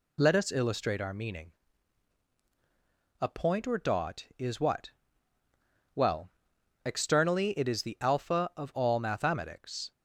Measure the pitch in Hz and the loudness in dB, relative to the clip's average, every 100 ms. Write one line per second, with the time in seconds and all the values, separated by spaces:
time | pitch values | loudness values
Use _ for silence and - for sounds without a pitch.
0 | _ - 147 185 - 131 120 107 117 101 | _ 4 4 4 2 0 0 0 -2 -2
1 | 98 98 113 87 80 _ _ _ _ _ | -4 -6 -8 -8 -14 _ _ _ _ _
2 | _ _ _ _ _ _ _ _ _ _ | _ _ _ _ _ _ _ _ _ _
3 | _ _ 127 - 170 196 254 226 - 95 | _ _ -6 -2 0 0 -2 -4 0 0
4 | 80 - - - 127 113 147 - - _ | -2 -10 -18 -6 -6 0 0 -2 -8 _
5 | _ _ _ _ _ _ _ _ _ - | _ _ _ _ _ _ _ _ _ 0
6 | 120 80 90 _ _ _ _ _ 127 - | 0 0 -8 _ _ _ _ _ -6 -4
7 | - 151 165 180 202 202 127 110 117 - | 2 4 4 2 0 0 0 0 -4 -2
8 | 127 139 - 170 175 - 143 - 123 117 | 2 2 2 -2 0 -6 -8 0 2 2
9 | 110 104 151 151 80 85 - - - _ | 0 0 0 -2 -6 -12 -12 -10 -12 _